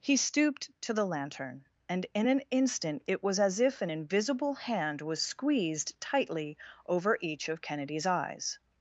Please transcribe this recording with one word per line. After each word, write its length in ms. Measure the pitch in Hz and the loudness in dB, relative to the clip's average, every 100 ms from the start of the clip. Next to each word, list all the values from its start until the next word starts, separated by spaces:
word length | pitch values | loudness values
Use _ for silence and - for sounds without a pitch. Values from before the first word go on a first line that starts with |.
He 140 | - 269 | 4 2
stooped 540 | - 294 302 285 - _ | 4 4 2 2 -12 _
to 120 | - | -2
the 120 | 214 | 0
lantern, 600 | 196 156 143 - 131 131 _ _ - | 2 0 -4 -6 -8 -10 _ _ -4
and 200 | 180 180 | -2 0
in 120 | 208 240 | 2 4
an 160 | 269 - | 2 2
instant 520 | 262 262 - 160 151 - | 2 2 0 -4 -4 -2
it 160 | 190 | 0
was 160 | 196 190 | 0 4
as 220 | 196 185 | 2 4
if 220 | 262 - | 2 2
an 100 | 180 | -4
invisible 640 | 160 151 196 214 254 285 | -4 0 0 2 0 -2
hand 480 | 277 - 214 151 147 | -4 -2 -2 -2 -4
was 220 | 151 156 | -4 -4
squeezed 760 | - - 277 285 165 156 - - | -4 -2 2 2 2 -2 -6 -8
tightly 560 | - 277 - 160 151 151 - - | 0 0 0 -4 -6 -10 -18 -16
over 320 | - 180 190 226 | -2 0 2 0
each 300 | 165 151 - | -2 -4 -6
of 140 | 160 | -6
Kennedy's 420 | - 147 143 151 | -4 -6 -4 -2
eyes. 540 | 185 175 143 - - - _ _ | 0 0 -2 -4 -8 -8 _ _